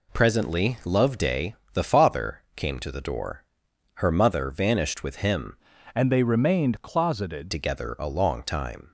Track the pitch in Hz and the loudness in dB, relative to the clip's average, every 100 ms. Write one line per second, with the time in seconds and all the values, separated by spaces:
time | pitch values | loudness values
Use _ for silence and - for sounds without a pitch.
0 | _ - 113 110 - 85 107 120 - 98 | _ 2 2 2 -2 0 0 -2 0 2
1 | 135 117 71 64 85 - _ - - 139 | 2 2 -2 -2 -6 -10 _ -6 2 4
2 | 151 67 55 - _ - 78 65 - 67 | 4 2 -8 -8 _ -6 -6 -4 -8 -8
3 | 67 60 50 - _ _ _ _ _ - | -6 -6 -6 -10 _ _ _ _ _ -2
4 | 92 82 113 85 67 67 101 113 76 - | 2 4 4 2 -4 -2 0 0 -2 -4
5 | 71 - 101 90 52 - _ _ - - | -8 -2 0 0 -4 -16 _ _ -8 0
6 | 127 127 120 117 143 185 139 110 - 165 | 2 4 4 4 4 2 2 -2 -2 0
7 | 165 110 95 78 85 82 71 67 60 57 | 0 -2 -6 -8 -8 -4 -4 -4 -8 -6
8 | 73 71 95 60 - 78 64 - - | -4 0 0 0 -4 -4 -4 -10 -16